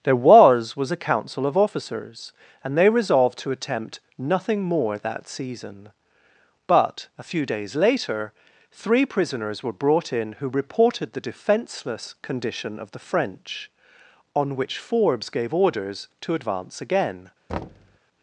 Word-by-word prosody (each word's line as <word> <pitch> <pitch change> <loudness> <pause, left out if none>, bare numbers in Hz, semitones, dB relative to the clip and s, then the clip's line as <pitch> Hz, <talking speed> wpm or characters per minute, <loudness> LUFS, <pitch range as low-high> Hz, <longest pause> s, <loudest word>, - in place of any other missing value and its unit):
There 135 -3 +4
was 120 - +9
was 140 +1 -4
a 175 - -2
council 135 -4 -2
of 140 - -2
officers, 140 - -2 0.3
and 135 +3 -5
they 185 +5 +8
resolved 135 - +3
to 135 - -5
attempt 115 -3 -6 0.2
nothing 190 - -1
more 155 - -1
that 110 +1 -8
season; 105 -6 -11 0.8
but, - - +3
a - - -12
few 155 -5 -3
days 105 0 -6
later, 145 - +1 0.4
three 235 +6 +2
prisoners 130 - -3
were 120 -4 -5
brought 155 +6 +1
in 110 -2 -3
who 135 +4 -7
reported 225 - +1
the - - -8
defenceless 210 +3 -3
condition - - -6
of - - -13
the - - -15
French, 420 0 -4 0.7
on 140 -1 0
which 130 0 -4
Forbes 210 - 0
gave 115 +5 -4
orders 160 - 0
to 170 - -4
advance 95 - -6
again. 150 - -2
140 Hz, 140 wpm, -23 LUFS, 115-185 Hz, 0.8 s, was